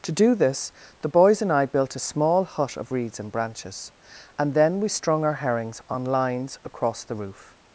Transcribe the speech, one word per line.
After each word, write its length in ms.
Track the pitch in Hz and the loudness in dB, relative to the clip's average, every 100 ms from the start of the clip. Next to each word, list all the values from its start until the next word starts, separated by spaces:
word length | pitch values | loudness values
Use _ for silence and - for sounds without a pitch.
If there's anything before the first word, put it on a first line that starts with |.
To 80 | - | -4
do 220 | 160 220 | 4 4
this, 380 | 226 135 139 - - - _ | 6 2 0 -10 -14 -20 _
the 80 | 151 | 2
boys 320 | 170 190 214 | 6 6 6
and 100 | 202 | 2
I 140 | 147 139 | 2 2
built 300 | 139 135 131 | 0 0 -4
a 40 | |
small 440 | - 147 151 180 | -6 0 2 2
hut 340 | 180 - 135 135 | 0 -4 -4 -4
of 160 | 120 | -4
reeds 280 | 127 117 - | -4 -4 -8
and 120 | 107 | -8
branches, 600 | 113 113 113 104 - - _ - - - - | -6 -6 -8 -14 -14 -16 _ -20 -20 -14 -4
and 160 | 147 | 0
then 280 | 143 156 190 | 4 4 2
we 80 | 208 | -4
strung 340 | - - 156 | -2 -2 0
our 120 | 151 139 | 0 -2
herrings 460 | 139 117 113 113 - | -2 -2 -4 -12 -8
on 140 | 127 | -6
lines 560 | 127 131 127 123 135 - - | -2 0 0 -2 -6 -12 -16
across 400 | - 120 107 - | -4 -4 -4 -10
the 100 | 110 | -8
roof. 400 | 98 - - - _ | -8 -12 -20 -20 _